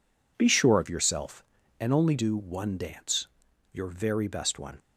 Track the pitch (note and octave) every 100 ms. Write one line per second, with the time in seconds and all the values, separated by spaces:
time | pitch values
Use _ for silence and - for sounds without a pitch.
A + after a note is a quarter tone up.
0 | _ _ _ - A#3 - C3 G#2 D#2+ E2+
1 | - D#2+ C#2+ - _ _ _ _ A#2 C#3+
2 | D#3+ C#3+ A2 G#2+ F#2+ F2+ G#2 F#2 E2+ D2
3 | - - - _ _ _ _ - F#2 F2
4 | A2 G#2+ G#2 F2 - - C#2 - _